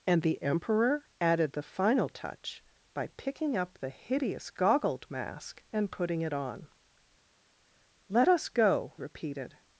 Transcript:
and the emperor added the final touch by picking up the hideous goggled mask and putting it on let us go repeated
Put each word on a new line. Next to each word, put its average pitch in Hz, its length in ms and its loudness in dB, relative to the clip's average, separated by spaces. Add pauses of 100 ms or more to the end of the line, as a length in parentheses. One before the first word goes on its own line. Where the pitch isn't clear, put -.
and 175 140 4
the 160 200 0
emperor 220 640 0 (140)
added 165 340 2
the 147 100 -4
final 202 460 2
touch - 540 -12 (300)
by 127 140 -4 (100)
picking 277 380 -4
up 185 220 -4
the 131 120 -6
hideous 247 600 -4
goggled 185 600 2
mask - 640 -8
and 214 200 -2
putting 170 300 -2
it 160 120 -2
on 139 340 -6 (1400)
let 247 200 4
us 349 200 4
go 185 480 2
repeated 139 600 -8 (240)